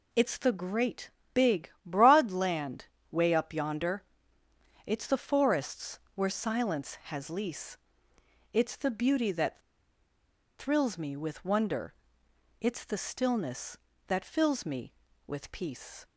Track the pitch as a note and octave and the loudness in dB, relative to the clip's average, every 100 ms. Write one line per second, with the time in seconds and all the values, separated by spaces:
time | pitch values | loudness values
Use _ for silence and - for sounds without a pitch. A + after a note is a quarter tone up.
0 | _ - - - B3+ F#3 F3+ G#3+ B3 - | _ 0 0 0 -2 -2 -4 -2 -2 -4
1 | - _ _ B3+ B3+ F#3 D#3+ _ E3+ F3+ | -16 _ _ 2 4 2 -4 _ -6 6
2 | A#3+ D4+ A#3 F#3 F#3 D#3+ C#3+ A#2+ - _ | 8 8 4 0 0 0 -4 -8 -14 _
3 | _ D#3+ E3+ E3 - D#3 D3+ D3+ E3+ G3 | _ 2 4 4 0 -4 -2 -2 -2 -4
4 | _ _ _ _ _ _ _ _ - A3 | _ _ _ _ _ _ _ _ -6 -6
5 | - C4+ - C#4+ C4+ E3 - - - - | -2 -2 0 2 4 2 -2 -12 -14 -16
6 | _ - F#3+ - A3+ A3+ A#3 D3+ - - | _ -4 -4 -2 -4 -2 0 -2 -6 -14
7 | - D3 C#3 E3+ G#3 D3+ - - _ _ | -8 -8 -6 -6 -6 -8 -14 -18 _ _
8 | _ _ _ _ _ G#3+ A#3+ - C#4 G#3+ | _ _ _ _ _ 0 0 0 -4 0
9 | B3 C#4 A3+ E3+ D3 - _ _ _ _ | 2 2 2 0 -2 -2 _ _ _ _
10 | _ _ _ _ _ _ - D4 C4 E3+ | _ _ _ _ _ _ 0 2 2 -2
11 | D3 C#3 D#3 - F3+ G#3 G#3+ C3+ E2 _ | -6 -4 -6 -6 0 0 2 -2 -4 _
12 | _ _ _ _ _ _ A#3 A#3 - G3+ | _ _ _ _ _ _ -4 -4 -8 -6
13 | - - B3+ A#3+ D3 B2 - - _ _ | -6 -2 0 0 -2 -6 -12 -16 _ _
14 | _ F#3 - - D#4 C4+ D#3+ C3 A2+ _ | _ -4 -2 2 2 2 -4 -6 -8 _
15 | _ _ - C#3+ - - E3+ B2 - - | _ _ -8 -8 -8 -8 -8 -8 -16 -18
16 | - | -20